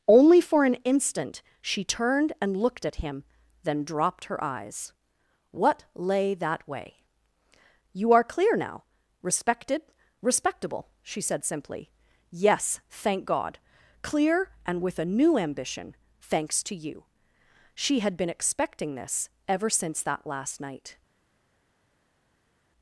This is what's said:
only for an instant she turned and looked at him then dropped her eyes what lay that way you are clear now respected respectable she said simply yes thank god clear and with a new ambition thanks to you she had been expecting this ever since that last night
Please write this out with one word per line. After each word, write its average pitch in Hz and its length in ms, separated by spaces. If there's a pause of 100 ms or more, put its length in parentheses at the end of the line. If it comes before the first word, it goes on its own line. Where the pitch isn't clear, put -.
only 302 340
for 302 240
an 254 180
instant 247 580 (200)
she - 220
turned 269 580
and 196 160
looked 240 280
at 151 100
him 135 280 (400)
then 147 200
dropped 160 420
her - 180
eyes 120 500 (580)
what 269 340 (100)
lay 196 400
that 165 340
way - 320 (920)
you 220 220
are 233 100
clear 233 320
now 147 300 (360)
respected 233 600 (380)
respectable 196 680 (140)
she - 180
said 151 220
simply - 480 (400)
yes 185 480 (100)
thank 196 360
god 131 340 (420)
clear 320 500 (140)
and 175 160
with 175 180
a 160 60
new 262 320
ambition 135 600 (240)
thanks - 420
to - 120
you 156 300 (720)
she - 240
had 202 160
been 170 140
expecting - 680
this - 340 (200)
ever 196 200
since 165 340
that 143 220
last 143 360
night 139 360 (1800)